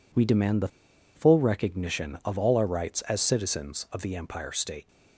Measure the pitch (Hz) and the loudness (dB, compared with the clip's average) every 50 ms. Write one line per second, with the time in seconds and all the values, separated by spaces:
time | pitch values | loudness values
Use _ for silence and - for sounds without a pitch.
0 | _ _ - 123 117 110 113 101 101 101 104 104 95 95 _ _ _ _ _ _ | _ _ 0 0 2 4 4 4 4 2 2 0 -2 -4 _ _ _ _ _ _
1 | _ _ _ - - 156 160 160 135 113 101 - - 98 87 92 87 85 - - | _ _ _ 4 6 6 6 6 4 2 0 0 -2 -4 -4 -4 -6 -4 -4 -6
2 | 85 73 73 - _ 104 98 95 98 117 127 113 110 90 87 85 85 82 - - | -6 -8 -10 -8 _ -6 -4 0 2 2 4 2 2 0 -2 -4 -4 -4 -6 -8
3 | - - 110 104 - - 135 113 101 90 - 82 73 71 - - - _ - 90 | -4 -4 0 2 2 2 2 2 0 -4 -4 -6 -6 -8 -10 -10 -10 _ -10 -8
4 | - 98 90 87 85 - - 87 73 67 - - - - 80 73 - _ _ _ | -6 -6 -6 -8 -8 -10 -10 -10 -10 -8 -6 -6 -6 -6 -8 -14 -16 _ _ _
5 | _ _ _ | _ _ _